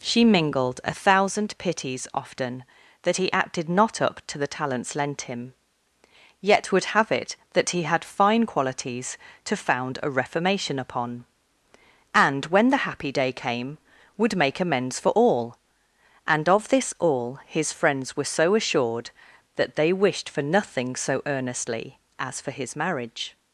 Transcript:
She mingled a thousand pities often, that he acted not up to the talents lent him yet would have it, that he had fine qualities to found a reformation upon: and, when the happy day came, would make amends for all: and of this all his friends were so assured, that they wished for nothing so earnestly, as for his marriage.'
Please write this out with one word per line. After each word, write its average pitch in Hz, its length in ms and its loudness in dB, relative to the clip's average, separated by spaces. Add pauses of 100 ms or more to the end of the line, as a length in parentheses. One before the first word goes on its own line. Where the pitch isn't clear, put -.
She 233 220 4
mingled 147 580 4
a - 120 -4
thousand 196 640 2
pities 135 520 -6
often, 127 540 -6 (380)
that 175 140 2
he 185 140 0
acted 175 380 -2
not 202 320 2
up - 260 0
to - 120 -10
the 143 80 0
talents 135 480 -6
lent 143 260 -4
him 123 320 -12 (880)
yet - 280 4
would 180 140 2
have - 260 0
it, - 240 -4 (180)
that - 160 2
he 175 140 -2
had 160 200 0
fine 214 440 2
qualities 131 720 -4 (260)
to 208 140 -2
found 127 440 -2
a 151 80 -2
reformation 156 720 -2
upon: 120 460 -8 (880)
and, 143 320 4
when 202 240 4
the 269 180 0
happy 139 240 -6
day 131 180 2
came, 127 480 -6 (380)
would 220 180 2
make 143 240 2
amends 131 400 0
for - 120 2
all: 139 480 2 (680)
and 156 220 2
of 202 220 4
this 269 280 2
all 131 480 0
his - 280 -2
friends 135 420 0
were 143 160 -4
so 170 240 4
assured, 120 540 0 (460)
that - 200 0
they 156 160 4
wished 190 380 0
for 151 120 -4
nothing 143 540 0
so - 300 -2
earnestly, 127 720 -6 (180)
as - 220 -8
for 139 120 -8
his 123 220 -8
marriage.' 147 600 -6 (180)